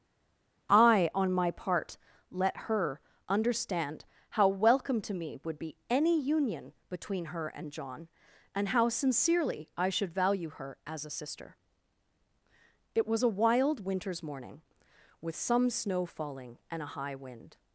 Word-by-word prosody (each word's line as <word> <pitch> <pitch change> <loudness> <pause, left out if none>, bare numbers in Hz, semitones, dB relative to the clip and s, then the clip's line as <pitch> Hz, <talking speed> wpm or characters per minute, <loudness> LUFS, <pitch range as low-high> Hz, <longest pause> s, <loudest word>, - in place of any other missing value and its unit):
I 210 -5 +8
on 190 -1 +2
my 180 -1 +2
part 175 -2 -2 0.3
let 185 +1 0
her 185 - -2 0.3
understand 195 -8 -1 0.3
how 205 -2 +6
welcome 225 +5 +4
to 200 0 -6
me 165 -6 -6
would 160 -2 -6
be 160 -2 -8 0.2
any 315 +5 +4
union 275 - -1 0.2
between 180 -1 -5
her 160 -2 -5
and 150 -3 -10
John, 140 +3 -9 0.5
and 200 0 -1
how 235 0 +4
sincerely 260 - +2
I 180 +2 +1
should 185 -2 -1
value 185 -3 +1
her 135 -3 -11
as 155 -1 -6
a 150 - -12
sister. 150 0 -8 1.4
It 450 -1 +2
was 225 +2 +1
a - - +6
wild 230 +3 +2
winter's 190 -2 -4
morning, 145 -1 -10 0.6
with 165 -1 -6
some 245 +1 +2
snow 190 -6 -1
falling 135 -7 -9
and 165 -1 -5
a 145 -1 -8
high 140 0 -6
wind. 125 -6 -15
185 Hz, 145 wpm, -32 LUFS, 155-230 Hz, 1.4 s, I